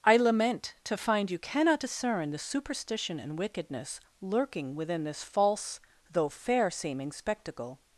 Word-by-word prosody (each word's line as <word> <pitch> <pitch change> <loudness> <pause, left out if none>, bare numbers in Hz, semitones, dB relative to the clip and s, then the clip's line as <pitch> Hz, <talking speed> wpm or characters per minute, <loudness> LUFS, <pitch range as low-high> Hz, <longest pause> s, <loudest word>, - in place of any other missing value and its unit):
I 220 +1 +11
lament 235 0 +3
to 215 - -1
find 210 -1 +2
you 175 - -2
cannot 300 - +3
discern 235 - -1
the 150 - -5
superstition 240 - -3
and 150 +2 -8
wickedness 175 -9 -5 0.2
lurking 190 - -1
within 160 +1 -2
this 150 0 -5
false, 205 0 +2 0.3
though 165 -5 +2
fair 235 +5 +2
seeming 145 -5 -4
spectacle. 160 - -6
200 Hz, 145 wpm, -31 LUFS, 155-230 Hz, 0.3 s, I